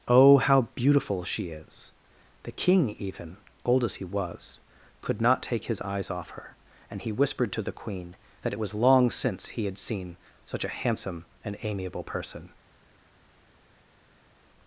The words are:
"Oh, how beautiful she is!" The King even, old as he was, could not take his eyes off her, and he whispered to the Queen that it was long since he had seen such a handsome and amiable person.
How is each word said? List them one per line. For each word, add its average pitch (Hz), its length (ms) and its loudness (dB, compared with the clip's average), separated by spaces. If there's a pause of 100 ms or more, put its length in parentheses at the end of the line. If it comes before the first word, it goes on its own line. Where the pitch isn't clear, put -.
"Oh, 135 320 10
how 135 240 4 (100)
beautiful 120 500 2
she 92 260 -4
is!" - 440 -14 (500)
The 120 80 -8
King 175 380 2
even, 95 480 -8 (260)
old 127 200 4
as 107 120 0
he 98 100 -6
was, 90 540 -4 (420)
could 110 200 -2
not 120 220 2
take 113 220 -4
his 110 180 -2
eyes 98 280 -4
off 90 200 -6
her, - 260 -14 (340)
and 104 120 -8
he 110 100 -4
whispered 123 420 0
to 110 80 -2
the 98 100 -4
Queen 90 440 -8 (260)
that 117 120 -2
it 107 60 -8
was 104 160 -4
long 123 360 6
since - 380 -2
he 110 180 -4
had 98 120 -4
seen 92 400 -6 (260)
such - 220 -6
a - 100 -6
handsome 95 500 -4 (200)
and 104 160 -4
amiable 92 420 -4
person. 85 480 -6 (2250)